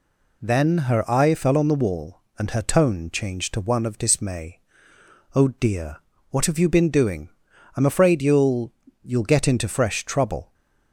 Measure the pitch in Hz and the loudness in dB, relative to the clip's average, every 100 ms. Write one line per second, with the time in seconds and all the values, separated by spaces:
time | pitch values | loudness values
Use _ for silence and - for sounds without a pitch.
0 | _ _ _ _ 110 120 151 170 127 117 | _ _ _ _ -2 0 2 0 0 0
1 | 107 123 147 160 131 143 151 147 113 85 | 2 2 2 2 0 2 0 0 -2 -4
2 | 76 - _ - 104 117 - 165 147 90 | -10 -18 _ -8 -4 -4 0 2 2 0
3 | 82 - 101 92 - 113 95 120 113 104 | -6 -8 -6 -6 -6 -6 -2 -2 -2 -4
4 | 117 - 101 90 80 - _ _ _ _ | -2 -2 -4 -8 -12 -16 _ _ _ _
5 | _ _ _ 135 135 - 117 95 78 76 | _ _ _ 0 0 2 -2 -2 -8 -14
6 | _ _ _ 135 - 156 175 170 170 143 | _ _ _ -2 -2 0 2 4 4 2
7 | 117 82 76 _ _ _ - - 135 - | 2 -2 -12 _ _ _ -12 0 0 4
8 | 185 165 139 143 135 123 113 _ - _ | 4 4 2 4 4 0 -6 _ -20 _
9 | - 123 107 147 - 123 110 - 110 - | -4 -4 2 2 2 0 -2 -2 -2 -2
10 | - - 120 69 - _ _ _ _ | -4 -2 -2 -4 -12 _ _ _ _